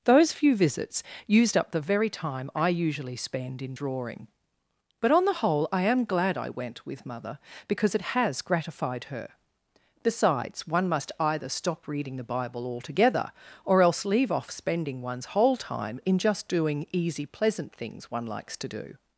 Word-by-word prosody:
Those 290 +6 +8
few 290 -3 +5
visits 170 - +1 0.2
used 220 0 +6
up - - +2
the 165 - -1
very 205 +8 +2
time 140 -8 -6
I 160 +3 +3
usually 150 -7 -2
spend 130 +1 -6
in 130 -1 -8
drawing. 130 -4 -6 0.7
But 230 - +4
on 345 +4 +7
the 390 -4 +1
whole 155 0 +2
I 190 - +2
am 245 +4 +3
glad 185 -2 +1
I - - -5
went 125 -2 -9
with - - -10
mother, 115 +2 -9 0.3
because 205 -1 +1
it 215 - +1
has 235 - 0
gratified 155 -8 -3
her. - - -9 0.7
Besides, 220 -8 +1
one 175 +3 +1
must 155 -5 -1
either 155 -4 0
stop 170 +2 -3
reading 145 -3 -5
the 130 - -7
Bible 120 0 -5
altogether, 125 - +2 0.3
or 190 -1 +6
else 175 +1 +5
leave 225 +6 +2
off - - -2
spending 145 -6 -3
one's 125 +1 -6
whole 250 - +4
time 110 - -6
in 190 0 +4
just 210 +2 +1
doing 155 -3 0
easy 170 -5 -2
pleasant 205 -3 -2
things 115 -2 -11
one 120 0 -5
likes 105 -2 -8
to - - -8
do. - - -11
165 Hz, 175 wpm, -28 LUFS, 130-205 Hz, 0.7 s, Those